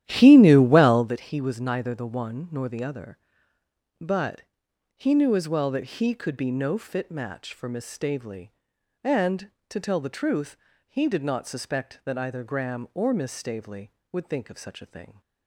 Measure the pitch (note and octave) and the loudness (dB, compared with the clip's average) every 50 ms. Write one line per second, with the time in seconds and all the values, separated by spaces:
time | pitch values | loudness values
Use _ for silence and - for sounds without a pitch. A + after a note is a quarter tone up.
0 | _ - - - A#3+ C4+ D4 C4+ A3 E3 C#3+ C#3 C3 A#2+ C#3 E3 D#3 B2+ A#2 A#2+ | _ -10 2 8 10 12 12 12 12 12 10 8 8 8 8 8 8 8 6 4
1 | A#2+ A2 B2 - - - D#3+ D3 C3 C3+ A#2+ A#2 B2 B2+ B2 B2 A#2 B2 A#2+ A2+ | 2 -2 -6 -10 -10 -10 -10 -6 -6 -6 -8 -6 -6 -6 -6 -6 -6 -8 -8 -8
2 | A#2+ A#2 A2+ B2+ A#2 A2+ A2+ B2+ E3+ F3 D#3+ C#3 C3 B2 A#2+ A#2 A#2+ C#3 C#3+ A2+ | -10 -8 -8 -8 -8 -8 -10 -12 -12 -10 -10 -8 -8 -8 -8 -10 -10 -10 -10 -14
3 | - - - _ _ _ _ _ _ _ _ _ _ _ _ _ _ _ _ _ | -16 -18 -20 _ _ _ _ _ _ _ _ _ _ _ _ _ _ _ _ _
4 | E3 D#3+ G3 F#3+ D3+ A2+ - - _ _ _ _ _ _ _ _ _ _ _ _ | -8 -6 -4 -4 -4 -6 -8 -14 _ _ _ _ _ _ _ _ _ _ _ _
5 | - C4 D4 D4 D4 C4 G#3+ F#3 E3 D#3 E3 D#3 C#3+ C#3 C3 C3 B2+ - - - | -2 0 2 2 2 2 0 0 -2 -4 -4 -2 -2 -2 -4 -6 -8 -10 -8 -4
6 | A3+ A#3+ A#3 - - E3 C#3 B2+ C3+ B2+ B2+ C3+ C#3 C#3 F3+ A3 - - - F#3 | -4 -4 -4 -4 -8 -8 -6 -4 -4 -4 -4 -4 -4 -4 -6 -6 -8 -8 -10 -10
7 | G3+ _ E3 D3 B2 G2+ F2 - - - - _ - B2 A#2+ A#2+ - - - - | -8 _ -10 -10 -10 -10 -12 -16 -18 -20 -16 _ -12 -10 -10 -10 -12 -14 -12 -8
8 | - C#3+ C#3+ C3+ B2 G#2+ G2 F#2 F2 - _ _ _ _ _ _ _ _ _ _ | -6 -6 -6 -8 -10 -14 -16 -16 -18 -20 _ _ _ _ _ _ _ _ _ _
9 | - B3+ C#4+ A3 F3+ F3+ F#3+ F#3 G3+ - _ _ _ _ - G#3+ - - G3 E3 | -4 -2 -2 0 0 -2 -4 -6 -10 -16 _ _ _ _ -12 -10 -6 -4 -6 -4
10 | C3+ C3+ - - - D#4 B3+ D3+ D3 - - _ _ _ _ _ _ _ _ C4+ | -6 -8 -10 -6 -4 -4 -2 -4 -6 -8 -16 _ _ _ _ _ _ _ _ -4
11 | D4+ D#4 G#3 D#3+ C3+ D3 C3 A#2+ - - - B2+ - _ C#3+ C3+ B2+ _ - _ | -2 -2 -2 -4 -4 -4 -6 -6 -8 -10 -12 -12 -10 _ -8 -8 -8 _ -20 _
12 | _ C#3 B2+ B2 B2+ C3 B2 B2+ A#2+ A2 C#3 C3+ C3 B2+ B2 A#2+ A#2+ - _ E3+ | _ -10 -8 -6 -8 -8 -10 -12 -10 -8 -6 -6 -6 -6 -8 -10 -12 -12 _ -6
13 | G#3+ C4 C4 F#3+ C3+ B2 - - - B2+ A2+ A2 G#2+ G#2+ G#2 G2 G2 - _ _ | -4 -2 -2 -2 -4 -6 -10 -12 -10 -10 -10 -10 -10 -14 -16 -16 -16 -18 _ _
14 | _ _ - F3+ E3+ _ D#3 C3+ G#2+ - - - - G2+ - - - _ _ - | _ _ -10 -10 -8 _ -8 -8 -8 -12 -20 -18 -18 -18 -18 -18 -20 _ _ -20
15 | - - A2 G2+ _ _ _ _ _ | -20 -20 -20 _ _ _ _ _ _